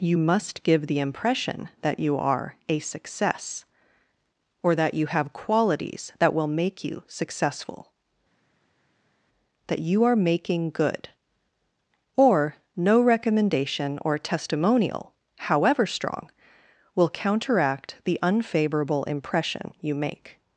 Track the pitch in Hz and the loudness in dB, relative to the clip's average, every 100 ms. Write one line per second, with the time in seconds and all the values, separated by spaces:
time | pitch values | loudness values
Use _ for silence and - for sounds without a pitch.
0 | 170 170 160 190 - - - 160 147 143 | 2 2 4 2 -2 -4 2 2 2 -2
1 | 139 135 226 262 - - - _ 151 - | -2 -2 -2 -2 -4 -8 -12 _ -4 0
2 | 151 143 139 131 - - - 151 - 156 | 0 0 0 -2 -4 -12 -4 -4 -4 -12
3 | - - 196 - - - _ _ _ _ | -14 -2 -2 -2 -8 -14 _ _ _ _
4 | _ _ _ _ _ _ 175 165 160 156 | _ _ _ _ _ _ 0 2 2 0
5 | 151 170 143 - - 220 220 151 - - | 0 0 -2 -6 0 2 4 0 -4 -10
6 | - _ 165 160 151 156 180 - - - | -16 _ 2 2 0 0 -2 -4 -10 -10
7 | - - 165 - 151 - - - - _ | -12 -8 -8 -2 -2 -2 -14 -14 -20 _
8 | _ _ _ _ _ _ _ _ _ _ | _ _ _ _ _ _ _ _ _ _
9 | _ _ _ _ _ _ - - 160 202 | _ _ _ _ _ _ -6 -4 0 2
10 | 233 233 175 170 - 170 165 156 151 - | 4 4 4 2 0 -2 -2 0 0 -2
11 | - _ _ _ _ _ _ _ _ _ | -14 _ _ _ _ _ _ _ _ _
12 | _ - 269 175 147 - _ - 180 226 | _ 4 6 6 2 -4 _ -2 4 4
13 | 240 226 233 214 208 143 139 - 143 143 | 4 2 2 2 2 0 -2 -4 -4 -2
14 | 156 151 - 165 - 151 180 247 185 - | -2 -2 -2 -6 -2 0 2 4 2 -2
15 | - _ _ _ - 151 190 285 196 - | -10 _ _ _ 0 2 4 2 0 -2
16 | - - - _ _ _ _ _ _ - | -6 -6 -12 _ _ _ _ _ _ 2
17 | 165 - 202 220 247 220 139 135 - - | 2 2 -2 -2 2 2 2 0 -10 -8
18 | - 170 175 214 226 156 151 151 143 143 | -4 0 2 0 0 0 0 0 0 -2
19 | 139 147 - 170 - - - - 151 143 | -2 -6 -2 -2 -2 -8 -10 -8 -6 -4
20 | 147 - - - _ | -6 -8 -20 -20 _